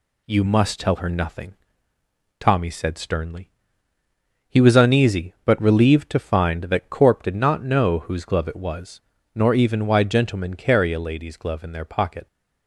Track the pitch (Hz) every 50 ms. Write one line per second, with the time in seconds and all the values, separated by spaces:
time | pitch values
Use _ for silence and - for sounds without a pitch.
0 | _ _ _ _ _ - 107 101 98 98 104 107 104 - - - - 95 92 -
1 | - 87 87 85 85 82 _ - - 92 98 _ _ _ _ _ _ _ _ _
2 | _ _ _ _ _ _ _ _ - 113 98 87 87 85 - - - 80 82 -
3 | - _ - 80 80 82 82 87 90 _ _ _ _ _ _ _ _ _ _ _
4 | _ _ _ _ _ _ _ _ _ _ _ 131 123 123 117 127 123 123 131 139
5 | 139 117 101 90 85 92 _ _ _ - 113 - 110 107 107 107 117 131 147 147
6 | 151 _ - 131 - _ 110 95 90 85 82 85 90 87 92 90 _ _ - -
7 | 143 127 113 _ - 95 92 104 123 143 156 - - 131 131 139 123 90 85 82
8 | - - 92 90 - - 98 87 78 - - 92 92 90 78 85 87 - - -
9 | _ _ _ _ _ _ _ 113 110 120 113 123 123 110 117 110 107 104 107 104
10 | 104 101 - 117 120 - - 98 92 90 92 - - - 127 107 92 85 82 80
11 | 85 80 80 80 82 82 78 _ - 87 80 80 - 85 80 80 80 _ - -
12 | 101 85 _ 82 - _ _ _ _ _ _ _ _